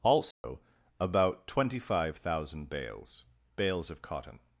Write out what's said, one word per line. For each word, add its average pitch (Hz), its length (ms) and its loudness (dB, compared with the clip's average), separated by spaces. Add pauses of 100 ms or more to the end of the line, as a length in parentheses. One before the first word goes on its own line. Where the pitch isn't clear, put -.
Also - 580 2 (380)
about 92 460 4
twenty 131 320 0
five 82 400 0
thousand 76 540 -4
bales 58 540 -8 (300)
bales 92 360 0
of 78 100 -12
cotton." - 380 -8 (200)